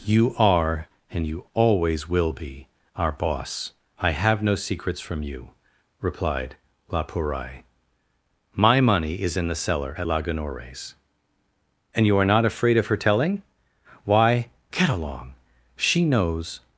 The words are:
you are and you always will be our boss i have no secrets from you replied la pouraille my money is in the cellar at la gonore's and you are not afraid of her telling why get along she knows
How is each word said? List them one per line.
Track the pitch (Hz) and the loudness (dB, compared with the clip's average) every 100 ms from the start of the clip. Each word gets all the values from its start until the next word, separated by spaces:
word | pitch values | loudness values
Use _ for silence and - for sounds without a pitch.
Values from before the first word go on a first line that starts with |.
you | 101 110 117 - | 2 2 2 4
are | 107 87 80 80 82 _ _ | 4 4 2 -2 -6 _ _
and | 87 78 | -4 -4
you | 80 - | -6 -6
always | 113 117 98 82 80 80 | 2 4 4 2 -2 -2
will | 87 82 | 0 0
be | 69 76 67 - _ _ | -4 -12 -14 -20 _ _
our | - 82 | -4 -4
boss | 76 82 67 65 - - _ _ _ | -2 -4 -4 -6 -12 -12 _ _ _
i | 87 | -2
have | 78 107 107 | 2 0 2
no | 104 98 | 0 -2
secrets | - 87 - 87 | -4 -6 -6 -8
from | - 82 | -8 -6
you | 73 65 64 _ _ _ _ _ | -6 -10 -14 _ _ _ _ _
replied | 92 - 85 67 64 - _ _ _ | -6 -2 -4 -2 -6 -12 _ _ _
la | 82 | -4
pouraille | 76 90 76 67 64 65 _ _ _ _ _ _ _ _ _ | -2 -4 -4 -4 -8 -14 _ _ _ _ _ _ _ _ _
my | - 107 131 | 2 4 6
money | 123 95 78 92 | 4 2 0 -4
is | 92 92 | -4 -2
in | 85 | -2
the | 80 | -4
cellar | - 78 69 80 | -2 -2 -2 -6
at | |
la | 82 80 | -4 -2
gonore's | 80 78 73 62 62 65 - - _ _ _ _ _ _ _ _ _ | -2 -4 -6 -10 -14 -16 -18 -20 _ _ _ _ _ _ _ _ _
and | - 107 | 0 4
you | 98 | 4
are | 98 | 6
not | 107 | 4
afraid | 113 - 120 117 | 2 0 2 2
of | 104 | 2
her | 104 | 0
telling | 107 107 160 202 _ _ _ _ _ - | 2 2 0 -4 _ _ _ _ _ -14
why | - 107 113 120 120 _ _ | 2 4 4 2 -4 _ _
get | - 175 | -2 0
along | 98 76 67 62 - _ _ _ - | 0 -4 -8 -14 -18 _ _ _ -6
she | - 170 | -2 0
knows | 170 123 85 82 82 - _ | 2 2 2 -2 -6 -14 _